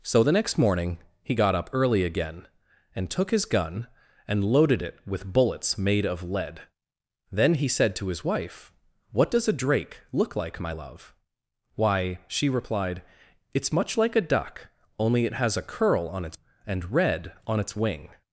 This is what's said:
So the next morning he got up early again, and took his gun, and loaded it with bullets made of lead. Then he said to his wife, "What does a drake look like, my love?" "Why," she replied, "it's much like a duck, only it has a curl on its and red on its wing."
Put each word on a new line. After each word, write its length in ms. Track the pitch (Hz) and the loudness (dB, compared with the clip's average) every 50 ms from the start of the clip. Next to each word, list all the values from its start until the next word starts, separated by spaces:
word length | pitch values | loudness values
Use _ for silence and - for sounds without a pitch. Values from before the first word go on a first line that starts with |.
| _ | _
So 200 | - - 117 113 | 4 4 4 6
the 80 | 139 | 6
next 260 | 170 208 214 - - | 4 2 2 0 2
morning 400 | - 127 104 92 87 85 87 85 - - - _ _ _ | 2 4 4 4 2 0 -2 -4 -6 -10 -20 _ _ _
he 120 | - 127 | -2 2
got 200 | 110 107 98 92 | 2 4 4 2
up 140 | 87 85 - | 0 -2 -2
early 320 | - 131 135 127 117 98 90 | 0 0 2 4 4 2 2
again, 440 | 87 82 90 80 80 80 87 - - _ _ _ _ _ _ _ _ _ | 0 0 -4 -4 -4 -8 -14 -18 -20 _ _ _ _ _ _ _ _ _
and 140 | - 95 - | -6 -4 -4
took 200 | - - 196 - | -2 -2 0 2
his 160 | 226 214 208 | 0 0 0
gun, 400 | - - 101 85 80 85 107 120 - - _ _ _ _ _ _ | 0 0 0 0 -2 -6 -8 -8 -10 -16 _ _ _ _ _ _
and 160 | - 104 104 98 | -2 0 0 2
loaded 380 | 101 120 143 160 147 127 87 | 4 6 6 6 6 4 0
it 160 | 87 - - - _ | 0 -8 -10 -14 _
with 260 | - 98 - - 95 | -6 -6 -6 -6 0
bullets 460 | 92 127 127 110 78 - - - - | 2 4 4 4 2 -2 -4 -6 -4
made 280 | - 95 98 104 104 98 | 0 2 2 2 2 2
of 180 | 90 90 85 90 | 0 -2 -4 -6
lead. 400 | 87 95 98 85 76 80 82 - _ _ _ _ _ _ _ _ _ _ _ _ _ | -4 -4 -4 -4 -6 -10 -16 -20 _ _ _ _ _ _ _ _ _ _ _ _ _
Then 220 | 95 98 117 151 170 | 0 2 2 4 4
he 140 | 131 143 | 2 0
said 280 | 123 - - 131 107 98 | -2 2 2 2 0 2
to 120 | - 98 | -2 -4
his 180 | 95 87 - - | -4 -4 -4 -2
wife, 480 | 160 214 - 85 90 - - - - _ _ _ _ _ _ _ _ | -4 -2 -2 -4 -8 -12 -18 -20 -20 _ _ _ _ _ _ _ _
"What 180 | 113 101 151 - | 2 2 2 2
does 180 | - 240 233 | 2 0 2
a 60 | 226 185 | 0 -2
drake 480 | 123 123 135 147 104 80 - - - - _ | 0 0 0 0 0 0 -6 -16 -20 -16 _
look 240 | - 147 208 - - | -2 -2 -2 -2 -2
like, 240 | 107 85 85 - - | -6 -6 -6 -6 -6
my 120 | 87 82 | -6 -6
love?" 440 | 80 80 71 65 64 - - - _ _ _ _ _ _ _ _ _ _ _ _ _ | -6 -8 -10 -12 -16 -18 -20 -20 _ _ _ _ _ _ _ _ _ _ _ _ _
"Why," 440 | - 110 104 98 95 92 92 90 - - _ | 0 2 2 4 2 0 -2 -4 -8 -10 _
she 200 | - - 147 143 | -4 0 0 0
replied, 540 | 127 123 - - 117 101 95 92 90 90 - - - _ - _ _ _ _ _ _ | 0 0 -2 -2 -2 -2 -2 -2 -4 -6 -10 -18 -20 _ -20 _ _ _ _ _ _
"it's 200 | - - - 151 | -4 -2 0 0
much 240 | 156 202 - - | 0 0 0 0
like 180 | 226 220 233 233 | 0 0 2 2
a 120 | 226 180 | 0 2
duck, 420 | 156 139 98 71 - - - - - _ _ _ _ _ | 2 0 0 0 -4 -14 -18 -20 -20 _ _ _ _ _
only 280 | - 110 113 120 120 117 | 0 2 2 4 4 2
it 80 | 110 113 | 0 0
has 240 | 123 127 113 - | 0 -2 0 0
a 60 | 92 - | -2 -6
curl 440 | - - - 220 208 151 92 85 | -8 -2 0 2 2 2 2 0
on 160 | 76 87 95 87 | -4 -4 -6 -6
its 140 | 78 - _ _ _ _ _ _ | -8 -10 _ _ _ _ _ _
and 280 | 107 98 92 87 90 113 | -6 -4 -4 -4 -2 0
red 400 | 160 185 117 85 82 82 80 - - _ | 0 2 2 0 -2 -6 -12 -18 -12 _
on 140 | - 110 107 | -2 -2 -2
its 160 | 101 - - | -2 -4 -4
wing." 360 | 107 113 110 85 71 67 - - _ _ _ | -2 -2 -2 -2 -6 -12 -18 -20 _ _ _